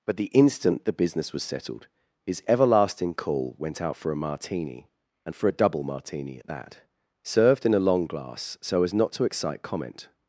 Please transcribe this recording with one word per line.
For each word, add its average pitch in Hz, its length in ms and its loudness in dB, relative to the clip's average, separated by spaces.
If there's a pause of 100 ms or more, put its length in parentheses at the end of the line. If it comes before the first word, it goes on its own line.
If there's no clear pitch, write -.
But 98 120 -2
the 104 160 -4
instant 131 520 4
the 104 80 0
business 82 400 -2
was 71 100 -6
settled, 62 440 -10 (380)
his 90 220 -6
everlasting 107 640 4
call 65 440 -4
went 76 240 -6
out 80 140 -4
for - 160 -4
a 73 40 -2
Martini, 76 720 -6 (360)
and 85 100 -8
for - 120 0
a 98 60 4
double 82 320 0
Martini 69 560 -8
at - 100 -20
that, - 340 -14 (420)
served 120 420 4
in 113 100 4
a 98 40 4
long 92 280 2
glass 65 540 -12
so 90 220 0
as 90 100 0
not 107 200 2
to 127 120 -2
excite - 400 -4
comment. - 460 -10 (200)